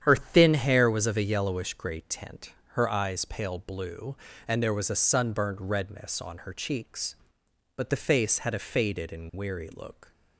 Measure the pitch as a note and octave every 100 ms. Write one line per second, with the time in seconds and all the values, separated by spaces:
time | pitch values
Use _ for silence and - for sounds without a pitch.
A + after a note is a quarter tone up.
0 | - C3+ - F3 E3 D3+ C3 B2+ A#2+ A2
1 | A2 G#2+ G2+ G#2 G2 F2+ F2+ - F2+ E2
2 | _ - - - - - _ - A#2 G#2
3 | G2 F#2 - - G2+ F2+ - F#2+ F#2 F2
4 | A#2 C#3 - - - A#2 A2+ G#2 G2+ G#2
5 | - C3 A#2+ G#2 G#2 F#2+ F#2+ G2+ G2 -
6 | - - F2 E2+ - - - C3+ - -
7 | - - _ _ _ _ _ - B2 C#3
8 | - C#3 G#2+ - A#2+ G#2+ - C3 G#2+ E2+
9 | D#2+ E2 E2 F#2+ G2+ F2+ E2 - - -
10 | - _ _